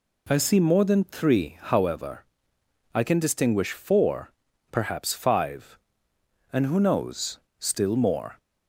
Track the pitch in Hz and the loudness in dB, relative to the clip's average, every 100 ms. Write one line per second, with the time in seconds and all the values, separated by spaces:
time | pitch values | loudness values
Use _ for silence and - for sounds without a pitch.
0 | _ _ - 143 - 202 165 180 196 202 | _ _ -2 0 4 4 4 4 4 2
1 | 190 - 160 113 80 - - 113 92 78 | 0 -2 2 2 2 -10 0 2 2 -4
2 | 71 64 _ _ _ _ _ _ _ 120 | -10 -14 _ _ _ _ _ _ _ -4
3 | 117 170 156 - 127 101 90 - - 202 | 0 0 0 0 0 0 -2 -8 -2 0
4 | 107 65 - _ _ _ _ 117 107 82 | 2 -2 -10 _ _ _ _ -4 -4 -6
5 | - - 127 104 73 71 - - _ _ | -6 -2 0 0 -2 -8 -18 -20 _ _
6 | _ _ _ _ _ 131 135 180 202 104 | _ _ _ _ _ -4 0 0 2 0
7 | 62 64 - - _ _ - - 98 120 | -4 -10 -10 -12 _ _ -8 -2 0 2
8 | 113 76 53 - _ _ | 0 -2 -8 -16 _ _